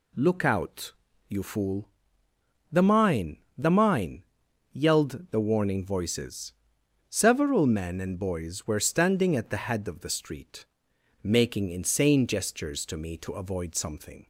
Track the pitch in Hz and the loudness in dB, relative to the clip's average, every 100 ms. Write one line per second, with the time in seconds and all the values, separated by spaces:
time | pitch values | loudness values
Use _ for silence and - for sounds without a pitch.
0 | _ - 156 180 147 101 76 - - _ | _ 0 0 2 0 0 -2 -10 -16 _
1 | _ _ _ 101 92 107 98 98 110 _ | _ _ _ -6 -4 -4 -2 -4 -8 _
2 | _ _ _ _ _ _ _ 160 190 214 | _ _ _ _ _ _ _ 2 4 6
3 | 214 127 82 - _ - 160 185 220 147 | 4 2 -2 -10 _ -2 2 4 4 2
4 | 85 64 _ _ _ _ _ 131 156 156 | -2 -8 _ _ _ _ _ 0 4 4
5 | 143 123 185 110 107 107 101 95 92 95 | 2 -4 -4 -2 2 2 2 -2 -2 -2
6 | 85 - 67 - - _ _ _ _ _ | -2 -6 -10 -12 -16 _ _ _ _ _
7 | _ - 214 254 285 254 139 107 90 92 | _ 2 4 4 2 2 4 2 0 -4
8 | 95 90 98 82 82 95 - 104 - - | -6 -4 -4 -4 -6 -8 -4 -2 0 2
9 | 175 190 185 135 - 101 - 117 101 82 | 2 2 2 0 -2 -6 -4 -4 -4 -10
10 | - - - 76 - - - _ _ _ | -8 -8 -8 -14 -12 -20 -20 _ _ _
11 | _ _ 98 117 117 107 98 87 95 - | _ _ 2 4 4 0 -4 -4 -4 2
12 | 147 143 120 101 - - 80 73 - 80 | 4 4 2 -2 -4 -8 -8 -8 -8 -8
13 | 80 82 - 101 95 92 90 - 85 73 | -8 -8 -8 -8 -6 -6 -4 -6 -6 -10
14 | - 69 | -14 -20